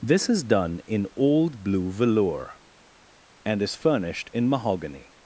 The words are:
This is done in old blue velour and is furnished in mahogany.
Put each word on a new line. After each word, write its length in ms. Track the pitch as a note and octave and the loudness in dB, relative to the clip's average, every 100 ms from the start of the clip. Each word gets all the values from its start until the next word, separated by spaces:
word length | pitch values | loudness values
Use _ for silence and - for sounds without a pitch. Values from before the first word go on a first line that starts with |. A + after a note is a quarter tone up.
This 260 | A2+ F#3 - | 2 2 2
is 140 | A3 | -2
done 380 | A#2+ G#2 E2+ E2+ - | 2 2 2 -6 -4
in 180 | G#2+ G2 | -2 -2
old 480 | - C#3 D3+ E3 B2 | 0 2 2 0 -2
blue 280 | G2 G2 F#2 | -2 0 -2
velour 640 | F#2+ A#2+ A2 F#2+ D2 C2 - - - - - - - - - | 0 2 4 2 -2 -10 -16 -20 -20 -20 -20 -20 -20 -20 -10
and 160 | G#2+ G#2 | -4 -2
is 140 | G2 | -2
furnished 560 | - D#3+ C3+ E2+ - - | 0 0 2 -2 -6 -6
in 160 | A#2 A#2+ | -2 0
mahogany. 640 | C3+ A2 F#2 D#2 C#2 - - | 0 0 -2 -4 -12 -20 -20